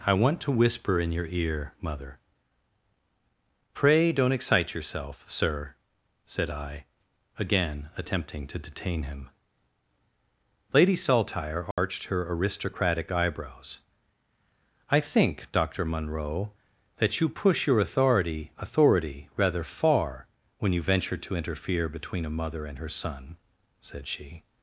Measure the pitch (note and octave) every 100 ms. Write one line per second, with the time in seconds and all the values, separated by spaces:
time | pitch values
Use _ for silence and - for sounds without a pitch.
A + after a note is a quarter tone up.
0 | - G2 B2 F3 - A#2+ A#2 - - F2+
1 | E2+ E2 E2 F2+ D#2+ D#2 D2 _ E2 D2
2 | C#2 - _ _ _ _ _ _ _ _
3 | _ _ _ _ _ _ _ - C#3+ D#3
4 | E3+ C3+ B2+ C3 - G2 E2+ E2+ - F2
5 | C#2+ C#2+ - - E2+ D2 D2 _ _ _
6 | _ _ - - D#2 D2 C#2+ D2 - _
7 | _ _ _ - F#2+ G2 E2 D2 D2 -
8 | F2 F#2 D#2+ D2+ C#2+ - - - F#2+ E2+
9 | C#2+ C#2 C#2 _ _ _ _ _ _ _
10 | _ _ _ _ _ _ _ C#3 F3+ F#3
11 | - B2 G2+ F#2 D2+ D#2+ F2 - F#2+ -
12 | - F#2 E2+ E2+ G2 - F#2+ - F#2 E2
13 | E2+ F2 F2 D#2+ C#2+ - - - _ _
14 | _ _ _ _ _ _ _ _ _ D3
15 | - A#3 A#2 D2+ - F#2 D#2 - E2 D#2+
16 | D#2 D#2 D2+ D#2+ G#2 _ _ _ _ _
17 | A2 - D#3+ - G3+ E3 - A#2 F#2+ -
18 | C3+ A2 E2+ D#2 D#2 - - - D3 F#2
19 | D#2 C#2 - - G2 E2+ D#2 - D#3+ C3
20 | D2+ C2 - _ _ _ G#2 F2+ E2 F#2+
21 | - E2+ - F2 D#2+ D2+ - F2 E2 D2+
22 | - F#2 D#2 D#2 D#2+ D#2 D2+ C#2 D#2 -
23 | E2 C#2 C2 E2 _ _ _ _ - D2
24 | C#2+ - C#2+ D#2+ _ _